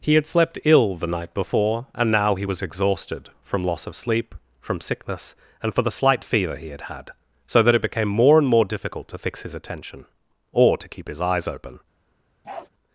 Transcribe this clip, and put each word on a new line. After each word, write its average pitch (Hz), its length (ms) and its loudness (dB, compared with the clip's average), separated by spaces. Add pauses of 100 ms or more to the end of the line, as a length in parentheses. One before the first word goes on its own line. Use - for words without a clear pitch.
He 151 140 2
had 151 100 4
slept - 400 0
ill 123 320 4
the 82 100 -4
night 85 280 -6
before 110 580 0
and 113 180 0
now 104 220 2
he 98 120 -2
was 95 200 -4
exhausted 95 680 -4 (120)
from 92 220 -4
loss 85 200 -2
of 92 120 -10
sleep, 117 380 -4 (260)
from 95 180 -4
sickness, - 560 -8 (260)
and 110 140 -2
for 123 80 2
the 107 80 0
slight 131 320 0
fever 90 340 -2
he 78 120 -12
had 71 140 -12
had, - 280 -12 (360)
so 117 160 4
that 117 120 6
it 113 80 2
became 110 240 -2
more 120 320 6
and 147 80 2
more 117 180 4
difficult 95 440 -6
to - 100 -10
fix - 240 -6
his 82 120 -10
attention, 76 500 -12 (480)
or 117 240 6
to - 100 -14
keep - 220 -12
his 76 120 -8
eyes 90 280 0
open. - 320 -12 (1120)